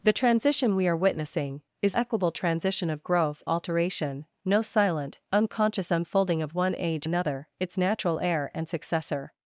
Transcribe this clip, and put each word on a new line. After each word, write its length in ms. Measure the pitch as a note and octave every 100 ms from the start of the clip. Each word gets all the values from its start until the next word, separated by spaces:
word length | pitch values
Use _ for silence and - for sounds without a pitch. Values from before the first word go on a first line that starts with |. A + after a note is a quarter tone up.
The 100 | A3
transition 600 | G#3+ B3 A#3 C#4+ D4 A#3+
we 120 | F#3+ F3+
are 100 | E3
witnessing 640 | F#3+ - D3+ D#3+ C#3 C#3+ _ _
is 120 | G3+
equable 400 | G3+ A#3+ G#3+ F3
transition 580 | - F3 E3 F#3+ - E3
of 140 | D3+
growth 400 | - F3 D3+ D3
alteration; 800 | - E3 - E3+ F3 - D3 C3+ D#3 _
no 180 | F#3 G#3
silent, 600 | A3 A3 G3+ D#3+ C#3 - _
unconscious 600 | G#3 A3 - G#3+ G3+ F3
unfolding 500 | E3+ E3+ G3 F#3 D#3+
of 120 | D#3
one 220 | E3+ F#3
age 320 | - E3+ D#3+
another, 480 | D#3+ F3 F3 C3+ D#3 _
its 160 | F#3 -
natural 440 | F#3 A3 F3+ D#3+
heir 300 | F3+ D#3+ C#3+
and 160 | - E3
successor. 640 | E3 - D#3+ - C#3+ C#3 _